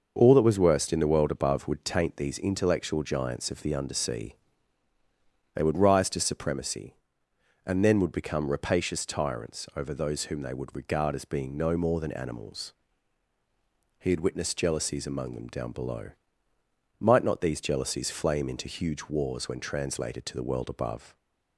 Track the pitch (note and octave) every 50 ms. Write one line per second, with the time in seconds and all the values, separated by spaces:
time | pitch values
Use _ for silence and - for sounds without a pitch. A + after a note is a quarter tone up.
0 | _ _ _ - A#2+ B2 C3+ C3+ A2 A2+ G#2 G2 F2+ E2+ D2+ C#2+ - - E2 D#2+
1 | D#2 D2+ D#2+ D#2 D2+ C#2+ C#2+ - C2+ C#2 C#2 C2+ - - D2 D2 _ - - F#2
2 | E2+ D#2 - - C#2+ C#2 C2+ - - G2 G2 - G2+ F2+ E2+ C2+ - - - D#2
3 | D2 - D2+ C2+ B1+ B1 B1 - - - - - - D2+ D2+ C#2 C#2 B1+ C2 -
4 | - - A#1+ A1+ A1 A1 - _ _ _ _ _ _ _ _ _ _ _ _ _
5 | _ _ _ _ _ _ _ _ _ _ _ - D#2 D#2 D2+ F2 G2+ G2 G2 F#2+
6 | F#2 - - E2+ - - - _ - D2+ C#2 C2+ C2 - - G#1 G1+ A#1+ _ _
7 | _ _ _ _ _ _ _ _ _ _ _ _ _ F#2+ F#2 F#2 G2 G#2+ G#2+ G2+
8 | F#2 D#2+ - E2+ - - - D2+ D2+ C2+ C#2+ C#2+ - - F#2 F2+ F2 - F2 -
9 | - - - - D2+ C#2+ A#1+ A1+ A1+ - - - - - _ D2 C#2 C2+ D2 C2+
10 | D#2 D2 D2+ C#2+ - - D#2+ D2 C2+ B1+ B1+ C2 C2+ - - C#2+ B1+ - E2 D2+
11 | D2+ D2 C#2+ C2+ - _ - C#2+ C2 C2 C#2 D2 D#2+ E2 E2+ E2+ E2+ E2 E2 E2
12 | D#2 D2+ - - B1+ B1 A#1 A#1 G#1 G1+ G1+ - - - _ _ _ _ _ _
13 | _ _ _ _ _ _ _ _ _ _ _ _ _ _ _ _ _ _ _ _
14 | - F#2 F2+ D#2+ E2 G2 - E2+ F2 - - - - E2+ D#2+ D2+ - - - C#2+
15 | C2+ D2 C#2 C2+ C2 B1 A#1+ A1+ A#1 A#1+ - C2+ B1 A#1+ A#1+ C2 B1 B1 A#1+ A1+
16 | G1+ G1+ - _ _ _ _ _ _ _ _ _ _ _ _ _ _ _ _ _
17 | - G#2+ B2 B2 - A2 - - - E2 D2+ - - - D2 C2+ B1+ - - C2+
18 | C2 - - - - D#2+ D2 D2 C#2 B1+ B1+ B1+ - - - - F2 E2 D2+ -
19 | - - D2 D2+ C#2 C2 B1+ B1 - - B1 B1+ - - - D2 C#2 C2+ - -
20 | C2 A#1 - A#1+ - - - B1+ A#1+ B1 C2 B1+ A#1+ - A#1+ - B1 A1+ A1+ A#1
21 | - - _ _ _ _ _ _ _ _ _